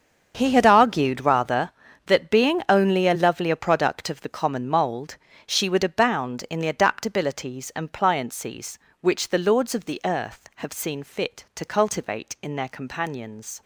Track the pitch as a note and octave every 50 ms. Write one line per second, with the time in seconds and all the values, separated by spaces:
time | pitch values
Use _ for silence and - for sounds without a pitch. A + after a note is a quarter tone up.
0 | _ _ _ _ _ _ - - B3 C4+ B3+ B3+ A#3 A3 G3+ G#3+ B3 A#3 - D#3+
1 | C#3+ C3 C3 A#2+ B2+ C#3+ C3+ B2 B2 A#2+ B2 B2 D#3+ - _ _ _ - - _
2 | _ - F#3+ - - - - A3 B3 C#4 E4 F4+ - - G3 G3 G3 G3 F#3+ F#3
3 | F#3 F3+ F3 E3 F3 F3 E3+ - F3 E3 D#3+ - - F3+ E3 D3+ D3+ C3+ - -
4 | - - D3+ - - - - - - D3+ C#3 B2+ B2 C3 D3+ E3 D#3 B2 A#2 B2
5 | C#3 D#3 - _ _ _ _ - _ - - - G3+ F#3 F3 F#3+ F#3+ F3 _ -
6 | A3+ B3 G#3 D3 B2+ B2 B2 B2 - - E3 E3 D#3+ D#3 D#3 - G3 G3 - -
7 | - A3 - G3 D#3+ C#3 C3 - - C3 B2 C3 C3 - _ - D#3+ D3+ - -
8 | G3 F#3 F3 C#3+ B2 A2+ - - - A#2+ A#2+ A#2 - - - _ _ _ _ _
9 | - F3+ - - - - - F3 F3 G3+ A3 B3 C4 - - G#3+ - - D3 -
10 | - - F3 C#3 A2 A2 - _ _ - _ - - D3 - - - E3 D3 C#3+
11 | C#3+ - - - F#3 - _ - - _ _ - E3 - - G#3 G#3+ G#3 - F3
12 | - - G#2 A2 - _ - _ - D3 D3 C#3+ C3 C3 - - C#3 B2+ - E3
13 | E3 E3 D3 B2+ A2+ A2 G#2+ G#2+ A2 - - - _